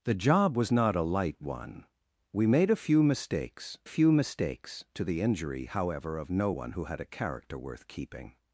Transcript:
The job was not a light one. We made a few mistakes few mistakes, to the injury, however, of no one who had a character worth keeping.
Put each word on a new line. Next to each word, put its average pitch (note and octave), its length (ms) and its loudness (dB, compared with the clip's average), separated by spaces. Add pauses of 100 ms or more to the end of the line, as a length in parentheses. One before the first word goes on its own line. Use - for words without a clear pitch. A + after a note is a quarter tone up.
The A#2 120 0
job D3 420 4
was A#2+ 140 2
not A#2 240 4
a E2+ 80 2
light E2+ 360 0
one. B1 460 -10 (480)
We G#2+ 140 2
made E3 240 4
a A3+ 40 6
few D#3 280 4
mistakes - 800 -2
few D#3+ 280 4
mistakes, - 720 -2 (100)
to F#2+ 100 -4
the E2 160 -2
injury, D#2 460 -2
however, D#2+ 500 -4
of D2+ 120 -8
no G2 220 2
one C2 240 -4
who E2+ 120 -6
had D2+ 140 -8
a D#2+ 60 -8
character C#2 540 -8
worth B1+ 280 -12
keeping. B1 500 -12 (160)